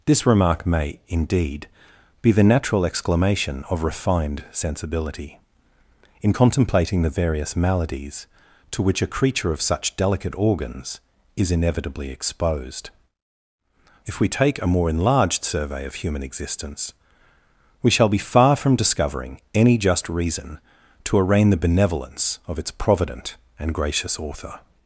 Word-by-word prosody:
This 150 -2 +4
remark 95 -9 +4
may, 80 -4 -2
indeed, 80 -3 -2 0.6
be 115 - +7
the 105 -1 +5
natural 105 -3 +4
exclamation 85 -6 -1
of 90 -4 -3
refined 80 -2 -2
sensibility, 80 -3 -6 0.8
in 105 -1 +3
contemplating 100 -7 +3
the 80 - +1
various 80 -1 -2
maladies 85 -6 -3 0.5
to - - -3
which 95 0 +1
a - - -3
creature 130 -10 +1
of 75 - -5
such - - -1
delicate 95 0 -1
organs 75 - -3 0.3
is 90 -3 0
inevitably 85 -4 -2
exposed; 70 -1 -4 1.1
if - - -9
we - - +3
take 135 +1 +1
a - - -4
more 90 -2 +2
enlarged 95 +1 +2
survey 70 -2 -4
of - - -11
human 70 -2 -6
existence, 70 +2 -7 0.9
we - - +4
shall 115 -3 +5
be 100 -1 -1
far 130 +3 +6
from 135 -3 +3
discovering 65 - -1
any 120 +2 +6
just 90 -4 +1
reason 85 -1 -4 0.4
to - - 0
arraign 100 +2 +5
the 100 -2 +2
benevolence 90 +4 0
of - - -8
its - - -5
provident - - -1 0.2
and 80 +2 -4
gracious 75 -1 -2
Author. - - -11
85 Hz, 135 wpm, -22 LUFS, 75-100 Hz, 1.1 s, be